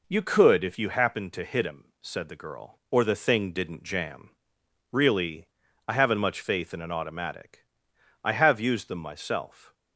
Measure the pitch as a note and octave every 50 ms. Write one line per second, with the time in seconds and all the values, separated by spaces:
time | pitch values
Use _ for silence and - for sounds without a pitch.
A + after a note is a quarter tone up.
0 | _ _ F3+ G#3+ G3 - - G#3+ F#3+ C#3 G2+ F2 F2 F2+ - - G#2+ F#2+ - B2+
1 | B2 A#2 - A2 G2 F2+ - - - - - B2+ G#2 D#2+ D2+ C#2 - _ _ _
2 | - - - F#2+ E2+ D#2 D#2+ - - D#2 C#2 A1+ G#1+ - - _ _ _ - B2
3 | A#2 G#2+ G#2 - - - A#2+ A2 G2+ F#2+ E2 F#2 F2+ D#2 E2 - - - G2 F2+
4 | E2 D2+ C#2 - - - _ _ _ _ _ _ _ _ _ _ _ _ - C3
5 | D3 C3+ A2 F#2 F2 E2 D#2+ D#2+ E2+ _ _ _ _ _ _ _ _ - A2+ B2+
6 | C3+ A#2+ A2 G#2 G#2 F#2+ - - - - G#2 F2+ E2+ - - E2+ E2 E2 F2 D#2+
7 | D#2+ D#2 D#2 E2+ F2 E2 C2+ G1+ - _ - _ _ _ _ _ _ _ _ _
8 | _ _ _ _ - G#2+ A2 A2 D#3 D#3 B2+ G#2 A2 B2+ B2 G2+ - - F#2+ E2+
9 | D#2+ D2+ D2+ - - - A#2 F2+ - - _ _ - - _ _ _ _ _